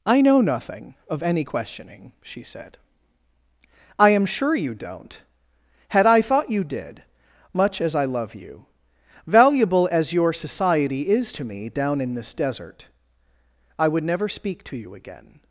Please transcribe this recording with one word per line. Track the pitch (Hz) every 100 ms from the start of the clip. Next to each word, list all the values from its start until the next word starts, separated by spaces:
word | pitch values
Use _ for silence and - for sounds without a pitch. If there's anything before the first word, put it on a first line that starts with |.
"I | - 262
know | 269 269
nothing | 196 120 - 107 123 - _
of | 151
any | 170 170
questioning," | 151 120 110 - 92 90 107 _
she | - 123
said. | 113 - - - _ _ _ _ _ _ _ _ _ _ _ -
"I | 208
am | 208
sure | 196 - 277
you | 311 139
don't. | 110 87 92 - - _ _ _ _ _ _ _
Had | 202 220
I | 226
thought | 220 269 311
you | 208
did, | 151 123 78 - _ _ _ _ _
much | 180 196 -
as | 165
I | 147
love | 135 123 110
you, | 101 82 69 _ _ _ _ _ - -
valuable | 214 269 277 208 180 180
as | 170 156
your | 175 170
society | 160 151 - 190 160 143 135 180
is | 226 247
to | -
me | 123 101 110
down | 139 143 143
in | 127
this | 120 110
desert, | - 139 120 85 - - _ _ _ _ _ _ _ _ -
I | 160
would | 160
never | 156 180 208
speak | - 202 175
to | - 127
you | 101
again. | 98 - 78 - - _